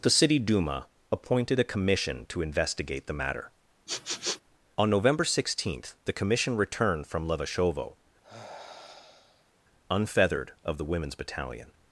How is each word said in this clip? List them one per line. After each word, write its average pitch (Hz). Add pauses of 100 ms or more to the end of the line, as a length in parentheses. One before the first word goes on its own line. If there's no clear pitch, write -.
The -
City 151
Duma 90 (240)
appointed 123
a 120
commission 92
to 87
investigate 76
the -
matter. 67 (1300)
On 107
November 120
sixteenth - (140)
the 98
commission 117
returned 95
from 80
Levashovo, 78 (1900)
unfeathered 92 (120)
of 78
the 78
Women's 78
Battalion. 62 (220)